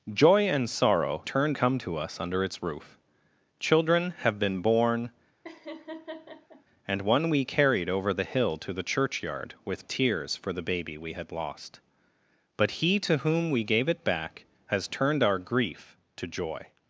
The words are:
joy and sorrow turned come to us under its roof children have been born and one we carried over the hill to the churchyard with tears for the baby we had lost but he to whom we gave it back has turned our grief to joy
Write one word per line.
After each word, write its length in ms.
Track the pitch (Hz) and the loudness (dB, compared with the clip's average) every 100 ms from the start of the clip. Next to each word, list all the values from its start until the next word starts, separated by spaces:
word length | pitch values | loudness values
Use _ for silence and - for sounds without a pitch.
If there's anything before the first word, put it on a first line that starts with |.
| - | -6
joy 360 | 104 156 202 202 | 6 8 8 4
and 200 | 147 120 | 0 -2
sorrow 580 | - 120 92 71 71 | 2 4 4 2 -2
turned 360 | - 135 147 | -2 0 0
come 240 | 139 127 131 | 2 0 0
to 180 | - 80 | -2 -4
us 240 | 78 - | -6 -6
under 240 | 87 92 | -2 0
its 160 | 95 - | -2 -2
roof 380 | 87 73 - - _ _ _ _ _ _ | -6 -6 -12 -20 _ _ _ _ _ _
children 540 | - 160 160 170 180 - | 2 4 4 2 0 0
have 200 | 120 104 | 0 2
been 220 | 101 95 | 0 2
born 500 | 98 113 117 117 120 _ _ _ - - - 320 - 320 - 320 - - _ - _ _ - | 2 4 4 0 -4 _ _ _ -20 -16 -14 -14 -12 -14 -12 -14 -14 -20 _ -20 _ _ -6
and 140 | 98 | -2
one 300 | 98 127 165 | 2 2 2
we 140 | 147 | 0
carried 440 | 127 - 143 113 85 | 0 2 4 2 0
over 240 | 95 98 | 0 0
the 120 | 92 | -2
hill 340 | 92 131 110 80 | -2 0 0 -2
to 140 | - | -6
the 100 | 90 | -6
churchyard 720 | 90 - 135 - 82 69 - - | -4 -2 -2 -4 -6 -6 -10 -10
with 220 | - 92 - | -8 -8 -6
tears 500 | - 131 92 69 - | -2 0 0 -4 -6
for 160 | 98 | -4
the 80 | 90 | -4
baby 380 | 82 90 82 78 | -2 -4 -4 -10
we 140 | 80 | -10
had 180 | 87 80 | -10 -8
lost 480 | 82 78 - - - _ _ _ _ _ _ _ - | -6 -6 -8 -16 -20 _ _ _ _ _ _ _ 0
but 140 | 104 | 0
he 280 | - 165 202 | 2 0 0
to 180 | - 151 | 2 0
whom 300 | 156 165 165 | 2 0 0
we 140 | 127 | 0
gave 260 | 107 110 139 | 2 2 2
it 160 | 170 | -2
back 400 | 107 85 78 - _ _ - | 0 -2 -4 -10 _ _ -4
has 200 | 101 - | -2 -2
turned 360 | - 139 151 | -2 0 4
our 160 | 110 95 | 2 2
grief 580 | 92 120 104 - - _ _ - | 0 -2 -2 -6 -20 _ _ -12
to 100 | 87 | -8
joy 400 | 82 82 76 - _ | -6 -6 -6 -12 _